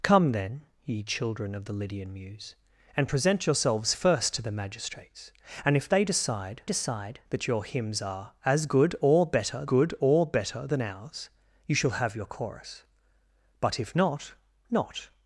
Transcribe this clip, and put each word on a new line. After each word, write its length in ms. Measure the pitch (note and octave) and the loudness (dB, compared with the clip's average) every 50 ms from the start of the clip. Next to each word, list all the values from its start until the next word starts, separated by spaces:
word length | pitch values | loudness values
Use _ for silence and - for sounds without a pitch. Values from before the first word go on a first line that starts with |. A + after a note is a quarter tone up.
| - | 4
Come 280 | - G3+ F#3+ F3 C#3+ | 6 6 6 6 4
then, 300 | A#2 G#2 F#2+ G2 B2 D3 - _ _ _ _ | 2 0 -2 -4 -6 -10 -12 _ _ _ _
ye 200 | - A#2 G#2+ G#2 | -6 -6 -6 -4
children 500 | G#2+ - - B2+ A2+ A2 G#2+ G#2+ G2 G2+ | -6 -4 -2 -2 -4 -2 -4 -6 -6 -6
of 120 | G2+ G2+ | -8 -6
the 80 | - G#2 | -6 -4
Lydian 380 | G2+ G#2 F#2+ G2+ G2 F#2+ F#2+ | -4 -4 -4 -6 -8 -8 -8
Muse, 440 | F#2+ F#2+ F#2+ F#2+ G#2+ G#2 - - - _ _ _ _ _ _ - - | -10 -12 -12 -12 -14 -14 -16 -18 -18 _ _ _ _ _ _ -4 0
and 120 | - C#3 | 0 0
present 380 | - - C3+ C#3 F#3 G3+ F#3+ - | 2 0 2 4 2 2 4 2
yourselves 480 | D#3+ C#3+ - - C3+ A2+ - A#2 - - | 0 0 2 2 2 0 2 0 -4 -4
first 400 | - - F3+ E3+ A#2+ - - - | 2 4 4 4 4 0 -4 -4
to 80 | - | -4
the 100 | A2+ A2+ | -6 -6
magistrates, 800 | G#2 G#2 G2+ G2+ - - - - - - - _ _ - - - _ _ _ - - - - | -6 -6 -6 -8 -10 -10 -10 -10 -12 -12 -18 _ _ -20 -20 -20 _ _ _ -18 -16 -2 0
and 100 | C#3+ C#3+ | 2 2
if 140 | C#3 - - | 2 2 2
they 160 | G3 F#3+ G#3 | 2 2 4
decide 560 | G#3 F#3 - - - A#2 G2+ F#2+ F#2+ A2 - _ | 2 0 -2 -2 -2 -4 -4 -6 -8 -10 -10 _
decide 520 | - F#3+ - - - A#2+ G#2 G2+ G2+ B2+ - _ _ | -6 -4 -4 -2 -4 -6 -6 -8 -10 -12 -16 _ _
that 160 | - B2 - | -6 -4 -2
your 180 | - B2 G#2+ G2+ | -2 -2 -2 -2
hymns 360 | - - C3 A2 G#2+ G#2+ - | -4 -4 -4 -4 -2 -4 -4
are 320 | G#2 G2 F#2+ F#2+ - - _ _ - | -4 -6 -6 -8 -10 -14 _ _ 0
as 200 | C3 C#3 D#3 D#3 | 2 2 2 2
good 300 | C#3 - C3 C#3+ E3+ - - | 4 6 6 6 6 4 2
or 240 | - C#3 D3+ F3 F3 | 4 6 6 6 4
better 400 | D#3+ - A#2 G#2+ - - B2+ C#3+ | 4 2 0 0 0 -6 -6 -2
good 320 | C#3 C3+ B2+ D3 E3+ - - | 2 4 4 4 4 0 0
or 240 | C#3+ C3 C#3+ E3 E3+ | 4 4 4 4 4
better 420 | D#3 - A#2 G2+ - - A#2+ C3+ | 2 0 -2 -2 -2 -8 -8 -4
than 160 | C3+ D3+ C3+ | -4 -2 -2
ours, 480 | A#2 G#2 F#2+ F#2+ G#2+ D#3 - - - - _ _ _ _ _ _ _ | -2 -4 -6 -10 -14 -14 -14 -14 -16 -16 _ _ _ _ _ _ _
you 100 | - C3+ | -2 0
shall 240 | - - C3+ G#2+ - | 2 2 0 0 0
have 160 | B2+ A2+ G#2+ | -2 -2 -2
your 120 | A2+ G2+ | -6 -10
chorus; 560 | - - - A#2+ G2+ - - - - - - _ _ _ _ _ _ _ _ _ _ _ _ _ _ _ _ | -10 -8 -8 -8 -8 -8 -12 -16 -16 -18 -18 _ _ _ _ _ _ _ _ _ _ _ _ _ _ _ _
but 200 | - A2 - - | -2 0 0 -2
if 160 | F2+ - - | -6 -2 2
not, 380 | E3 F#3+ E3+ C#3+ C#3+ - - - _ _ _ _ _ _ _ | 2 2 2 0 -4 -10 -16 -20 _ _ _ _ _ _ _
not. 400 | A#3 G3+ B2+ - - - - - _ _ _ | 0 0 0 -2 -8 -16 -16 -16 _ _ _